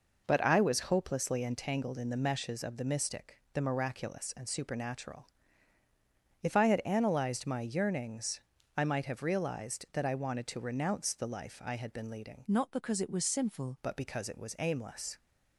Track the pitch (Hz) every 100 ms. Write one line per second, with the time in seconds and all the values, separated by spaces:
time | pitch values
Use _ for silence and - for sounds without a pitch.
0 | _ _ - 147 131 175 185 123 - 185
1 | - 135 - 127 120 120 - 139 127 127
2 | 120 123 139 135 - 117 117 120 127 143
3 | - - - - _ - 139 127 131 -
4 | 107 - - - 123 - - 120 120 123
5 | - - - _ _ _ _ _ _ _
6 | _ _ _ _ 165 208 220 202 - 208
7 | 233 156 131 123 143 127 117 143 202 170
8 | 120 110 - - _ _ _ - 151 139
9 | 135 117 151 190 151 117 110 - - -
10 | 139 135 135 123 120 123 120 127 156 202
11 | - - 117 110 78 - - 120 120 117
12 | 113 110 107 117 131 202 269 254 - 202
13 | 190 185 - - 240 - 131 131 - -
14 | 131 123 107 - 110 - 165 143 110 -
15 | - - _ _ _